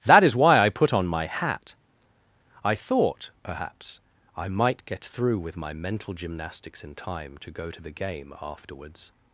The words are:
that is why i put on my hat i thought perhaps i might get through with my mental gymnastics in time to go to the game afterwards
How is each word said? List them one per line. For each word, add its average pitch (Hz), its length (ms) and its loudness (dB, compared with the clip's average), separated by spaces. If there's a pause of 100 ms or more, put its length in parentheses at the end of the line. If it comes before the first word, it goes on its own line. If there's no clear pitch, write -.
that 160 180 10
is 131 120 4
why 143 220 8
i 107 120 6
put 147 240 2
on 95 120 4
my 82 220 -2
hat - 480 -6 (880)
i 104 120 2
thought 196 540 -2 (140)
perhaps - 560 -12 (360)
i 87 120 -6
might 110 380 -2
get - 200 -10
through 120 340 -2
with 82 160 -8
my 76 180 -8
mental 95 400 -6
gymnastics 82 720 -10
in 73 120 -16
time 76 440 -10
to - 120 -16
go 82 180 -10
to 82 140 -12
the 80 100 -14
game 78 400 -8 (100)
afterwards 73 720 -14 (220)